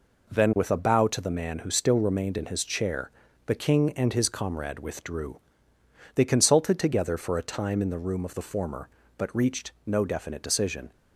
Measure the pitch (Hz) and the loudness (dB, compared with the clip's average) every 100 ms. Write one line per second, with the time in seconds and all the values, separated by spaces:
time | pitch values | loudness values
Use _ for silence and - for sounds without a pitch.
0 | _ _ _ 107 107 104 90 92 98 113 | _ _ _ 4 4 4 2 0 4 4
1 | 110 - 90 87 82 80 92 - 127 120 | 4 0 -4 -4 -4 -6 -4 0 2 4
2 | 104 95 95 87 73 87 - - 104 71 | 2 0 -2 -4 -6 -6 -6 -2 -2 -2
3 | 65 _ _ _ - 113 - 147 147 - | -8 _ _ _ -4 -2 2 4 2 2
4 | 123 113 113 - 98 82 73 69 76 - | 0 2 0 -2 -4 -4 -6 -8 -10 -10
5 | - 82 73 - _ _ _ _ _ _ | -8 -8 -8 -12 _ _ _ _ _ _
6 | - - 127 127 - 156 156 180 165 120 | -4 0 4 4 6 6 4 0 0 0
7 | 87 85 - 85 - - 101 101 95 87 | 0 -4 -2 -4 -4 -6 -2 0 0 -2
8 | 90 92 90 - - 104 85 67 - _ | -4 -4 -4 -8 -6 -4 -4 -8 -12 _
9 | _ - 98 113 127 - - _ - 104 | _ -8 -4 2 0 0 -12 _ -2 0
10 | 98 82 - 73 - - 98 69 64 _ | 0 -4 -6 -10 -4 0 0 -4 -12 _
11 | _ | _